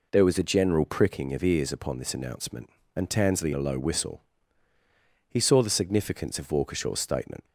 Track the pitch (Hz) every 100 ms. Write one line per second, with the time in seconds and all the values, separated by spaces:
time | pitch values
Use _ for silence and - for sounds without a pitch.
0 | _ 98 92 87 85 98 92 80 76 -
1 | 101 - 67 67 90 82 69 - - 64
2 | 64 67 64 58 - 58 - _ _ -
3 | 90 110 98 92 80 69 69 65 71 78
4 | 90 - _ _ _ _ _ _ _ _
5 | _ _ _ 123 - 135 107 - 90 104
6 | - - 71 - 71 73 67 - - -
7 | - 65 50 50 _